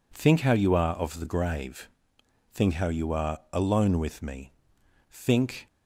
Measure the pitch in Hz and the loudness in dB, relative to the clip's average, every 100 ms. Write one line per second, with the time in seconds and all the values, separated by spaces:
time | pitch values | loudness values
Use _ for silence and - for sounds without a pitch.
0 | _ - 147 160 131 113 95 90 82 85 | _ 0 4 4 4 4 4 4 2 -2
1 | 80 82 82 87 87 78 65 64 - _ | -6 -6 -4 -2 -2 -4 -8 -12 -20 _
2 | _ _ _ _ _ - 101 82 87 82 | _ _ _ _ _ 0 0 2 -2 -2
3 | 80 80 78 78 _ 87 98 104 104 87 | -2 -2 -2 -6 _ -2 0 2 2 2
4 | 78 - 73 67 65 _ _ _ _ _ | -2 -6 -12 -12 -16 _ _ _ _ _
5 | _ - - 120 127 - - _ | _ -8 0 2 0 -6 -20 _